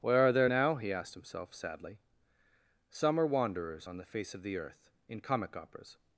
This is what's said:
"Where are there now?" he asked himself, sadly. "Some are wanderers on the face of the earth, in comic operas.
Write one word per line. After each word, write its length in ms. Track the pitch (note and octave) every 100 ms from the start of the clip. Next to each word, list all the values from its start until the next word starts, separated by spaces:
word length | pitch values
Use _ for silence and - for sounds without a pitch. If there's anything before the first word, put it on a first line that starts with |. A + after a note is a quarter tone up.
"Where 280 | A#2 B2+ C3
are 20 |
there 180 | B2 B2+
now?" 300 | B2+ C#3+ D3
he 160 | G#2+
asked 220 | F#2+ E2+
himself, 380 | - - F2+ F2+
sadly. 460 | - E2+ D#2+ E2 G#2 _ _ _ _ _ _ _ _ _
"Some 300 | - D#3 D#3+
are 80 | D#3
wanderers 640 | C#3 A#2 F2+ E2 D#2+ F#2
on 100 | F2+
the 80 |
face 300 | F2+ A2+ G2
of 80 | G2
the 160 | G2 F#2+
earth, 320 | D2 - _ _ -
in 140 | A2
comic 360 | - - F#2 -
operas. 420 | D#2+ - - - _